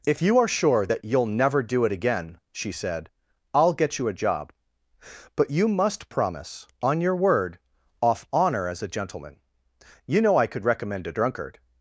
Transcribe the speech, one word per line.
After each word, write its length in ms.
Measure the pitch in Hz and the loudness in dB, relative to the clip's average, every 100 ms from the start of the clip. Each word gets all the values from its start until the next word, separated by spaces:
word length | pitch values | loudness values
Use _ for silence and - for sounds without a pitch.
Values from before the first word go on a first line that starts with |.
"If 160 | - 147 | 0 0
you 200 | 180 247 | 4 4
are 80 | 233 | 2
sure 400 | - 160 117 98 | 2 4 4 2
that 180 | 113 | -2
you'll 220 | 107 127 113 | 2 0 2
never 360 | 110 135 143 | 2 2 2
do 220 | 110 123 | 0 0
it 80 | 113 | 0
again," 480 | 98 120 107 80 87 _ | 0 0 -2 -6 -16 _
she 180 | - 101 | -10 -10
said, 380 | 90 95 82 80 _ _ _ _ | -6 -6 -6 -10 _ _ _ _
"I'll 200 | 139 170 | 2 2
get 260 | 165 151 - | 2 -2 0
you 80 | 117 | -4
a 60 | |
job. 400 | 92 107 82 76 _ _ _ _ _ - - - | 0 -2 -2 -6 _ _ _ _ _ -20 -20 -12
But 160 | - 143 | -2 0
you 160 | 147 220 | 2 0
must 420 | 196 202 - - | 2 0 -2 -6
promise, 600 | - 101 78 - - - _ | -2 -2 -4 -14 -18 -20 _
on 200 | 127 156 | 0 0
your 160 | 180 185 | 0 2
word 420 | 196 127 92 87 _ _ _ _ | 2 2 0 -8 _ _ _ _
off 240 | 117 117 - | 0 0 -2
honor 380 | 147 180 113 90 | 0 0 0 -4
as 140 | 87 | -4
a 40 | 98 | -6
gentleman. 520 | 107 95 87 73 - _ _ _ _ - - | -6 -6 -10 -14 -20 _ _ _ _ -20 -20
You 160 | - 170 | -2 2
know 160 | 220 165 | 4 4
I 100 | 113 | 2
could 180 | 123 | 0
recommend 420 | 107 113 104 101 85 | 0 -2 -4 -6 -6
a 60 | |
drunkard." 460 | 82 123 123 69 - _ _ | -2 -2 -2 -12 -14 _ _